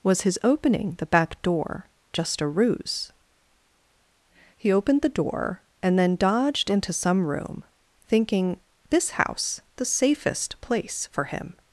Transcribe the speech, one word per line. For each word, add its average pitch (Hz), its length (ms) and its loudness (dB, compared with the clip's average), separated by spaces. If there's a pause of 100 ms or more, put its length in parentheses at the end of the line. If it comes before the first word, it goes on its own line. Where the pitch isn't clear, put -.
Was 190 180 2
his 185 220 0
opening 220 540 0
the - 80 -6
back 165 360 2
door - 480 -4 (240)
just - 280 -4
a 147 60 0
ruse? - 640 -2 (1500)
He 208 140 2
opened 240 300 4
the 311 80 2
door - 540 -2 (180)
and 185 160 4
then 180 180 4
dodged 240 540 0
into 196 240 0
some 180 320 2
room, - 380 -6 (440)
thinking 202 520 2 (300)
this 339 220 2
house - 500 -4 (140)
the 254 100 -4
safest - 760 -2
place - 500 -4
for 143 140 -4
him. - 300 -10 (180)